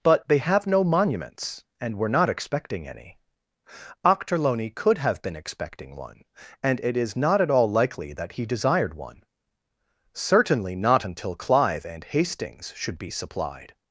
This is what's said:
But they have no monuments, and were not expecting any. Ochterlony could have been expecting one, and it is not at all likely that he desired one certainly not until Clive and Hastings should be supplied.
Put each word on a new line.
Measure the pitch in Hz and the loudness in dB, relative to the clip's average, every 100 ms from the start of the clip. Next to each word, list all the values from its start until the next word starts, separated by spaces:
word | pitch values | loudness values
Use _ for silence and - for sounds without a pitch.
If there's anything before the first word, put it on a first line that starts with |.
But | 165 160 - | 6 4 4
they | 147 | 2
have | 160 196 | 4 0
no | 196 190 | 2 2
monuments, | 185 165 170 101 69 - - - _ _ | 4 2 2 -2 -6 -10 -12 -12 _ _
and | 120 101 | -8 -2
were | 107 | 0
not | 135 175 | 2 2
expecting | - - 147 - 92 71 | -2 -4 -6 -4 -8 -8
any. | 57 58 - _ _ _ _ _ - - - | -14 -18 -20 _ _ _ _ _ -20 -20 0
Ochterlony | 175 190 - 175 143 117 110 | 2 2 0 0 2 0 -4
could | - 214 196 | 0 2 2
have | 135 95 | 0 -2
been | 95 | -6
expecting | 80 - - 76 - 67 | -8 -12 -8 -10 -10 -14
one, | 69 64 - _ - - - | -12 -14 -16 _ -20 -20 -4
and | 135 127 | -2 0
it | 123 123 | 0 0
is | 117 127 | -2 0
not | 147 202 | 2 2
at | 165 | 4
all | 135 110 | 4 4
likely | 107 135 - 73 | 4 2 -2 -10
that | 73 85 | -8 -8
he | - 117 | -6 -4
desired | 117 127 175 98 | 0 0 0 -2
one | 76 64 - _ _ _ _ _ _ _ _ _ | -6 -14 -16 _ _ _ _ _ _ _ _ _
certainly | - - 202 233 135 92 92 | -12 2 4 4 0 0 0
not | 110 131 | 4 2
until | 98 85 101 87 | 2 -6 -8 -6
Clive | - 131 120 78 | 2 4 4 -2
and | 85 82 | -8 -14
Hastings | - 143 175 - 80 - - | -4 -2 -2 -4 -10 -10 -16
should | - - 80 | -8 -8 -8
be | 87 | -10
supplied. | - - 92 76 67 - _ _ | -10 -8 -6 -6 -8 -20 _ _